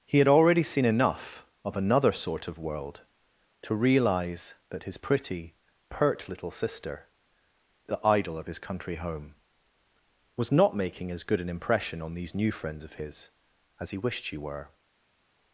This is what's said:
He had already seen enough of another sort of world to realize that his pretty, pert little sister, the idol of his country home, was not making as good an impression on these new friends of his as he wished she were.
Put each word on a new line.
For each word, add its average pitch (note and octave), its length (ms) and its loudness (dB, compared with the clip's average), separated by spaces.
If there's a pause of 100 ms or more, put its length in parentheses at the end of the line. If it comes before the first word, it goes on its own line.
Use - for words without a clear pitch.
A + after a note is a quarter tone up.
He - 120 2
had C#3 100 8
already D#3+ 360 8
seen C3+ 220 4
enough A2+ 600 0 (180)
of G2+ 140 -4
another A2 340 4
sort - 360 -4
of D#2+ 100 -8
world D2+ 460 -8 (580)
to - 140 -2
realize G#2 800 2 (140)
that F2+ 140 -8
his F2+ 140 -6
pretty, F2 600 -4 (340)
pert - 400 0
little F2+ 220 -8
sister, - 580 -6 (800)
the G#2 180 -4
idol G2+ 340 4
of D#2 80 -10
his E2+ 120 -6
country F2+ 380 -6
home, D#2 400 -8 (1000)
was A#2+ 160 0
not D#3+ 240 6
making F2+ 340 -4
as F2 140 -6
good G2 160 0
an F2 80 -6
impression F2 540 -2
on D#2+ 120 -8
these F2 200 -8
new G#2 180 0
friends D#2 320 -8
of D#2 100 -16
his - 360 -10 (500)
as F2+ 100 -6
he G2 80 -6
wished A#2 260 -4
she - 120 -8
were. C#2+ 340 -10 (840)